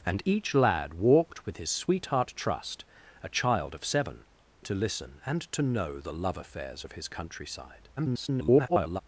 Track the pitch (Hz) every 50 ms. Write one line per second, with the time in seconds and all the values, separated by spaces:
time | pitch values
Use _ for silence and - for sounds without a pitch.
0 | - 90 92 101 - 190 196 214 - - - 139 127 113 87 78 76 71 78 85
1 | 98 120 139 160 165 - - - - 104 85 - 85 - - - - - 185 185
2 | - - 147 127 123 - - - - - 82 - - - - - - _ - -
3 | - - - - - 82 - - - 123 120 92 71 69 73 78 - - - 143
4 | 139 - 60 - - _ _ _ _ _ _ _ - - 101 95 107 104 - -
5 | - 62 69 71 - 131 147 170 - - - - 147 131 123 110 87 76 71 69
6 | 69 73 73 82 92 92 85 - - - - 80 69 65 64 - - - - 85
7 | 80 - - - 82 82 - - 71 - - - 67 - - - - - - -
8 | 156 135 123 - - - 135 127 - 117 123 151 135 - - - 87 - 87 95
9 | -